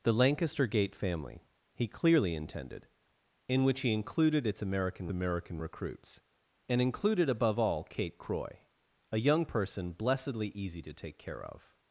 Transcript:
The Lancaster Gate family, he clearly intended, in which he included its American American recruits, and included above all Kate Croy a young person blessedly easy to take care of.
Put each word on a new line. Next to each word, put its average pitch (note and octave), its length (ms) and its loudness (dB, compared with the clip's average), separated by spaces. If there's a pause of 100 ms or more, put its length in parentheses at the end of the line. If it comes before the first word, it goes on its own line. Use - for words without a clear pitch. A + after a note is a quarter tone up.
The A2+ 100 4
Lancaster C#3 520 4
Gate G#2 300 0
family, D#2 480 -4 (320)
he A#2+ 120 -2
clearly C3+ 460 4
intended, D2 540 -6 (600)
in C3 160 2
which C3 180 2
he A#2+ 120 2
included D3 540 2
its G#2 120 -2
American F#2+ 520 -2
American F2 560 -2
recruits, - 580 -8 (480)
and B2 140 2
included E3+ 480 2
above A2 280 2
all F#2 260 2
Kate - 340 -6
Croy - 500 -6 (460)
a A2 40 0
young D3 260 4
person F#2+ 480 -2
blessedly A2 580 -2
easy F2+ 320 -6
to D2+ 120 -12
take - 240 -12
care B1 260 -10
of. - 320 -14 (140)